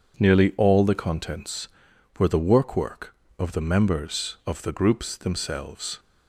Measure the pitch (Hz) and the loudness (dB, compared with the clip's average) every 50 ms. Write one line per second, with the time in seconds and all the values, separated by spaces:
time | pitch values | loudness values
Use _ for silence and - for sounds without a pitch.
0 | _ _ _ _ 104 95 95 95 95 98 - - 107 101 98 98 101 101 98 - | _ _ _ _ 4 6 6 6 6 4 2 2 4 4 6 4 4 2 0 -2
1 | - 95 82 80 - - 76 - - - - - - - _ _ _ _ _ _ | -2 -4 -6 -4 -6 -10 -10 -10 -10 -12 -12 -12 -14 -16 _ _ _ _ _ _
2 | _ _ _ - 101 85 - 80 82 90 110 131 127 - - 92 73 - - _ | _ _ _ -2 0 0 2 0 2 4 4 2 2 0 -4 -6 -6 -6 -10 _
3 | - - _ _ _ _ _ - 92 87 - 87 78 80 87 101 107 98 87 76 | -20 -20 _ _ _ _ _ -6 -6 -4 -4 -4 -2 0 2 2 2 2 0 -2
4 | 76 82 - - - - - _ _ - 82 - - 87 76 - 92 104 120 - | -4 -8 -8 -8 -8 -10 -12 _ _ -10 -10 -8 -8 -10 -4 2 2 2 2 0
5 | - - - - - 95 87 - - - 76 71 69 - - - - - - - | -4 -14 -14 -8 -6 -6 -6 -6 -6 -8 -8 -10 -10 -14 -16 -14 -12 -12 -12 -14
6 | _ _ _ _ _ | _ _ _ _ _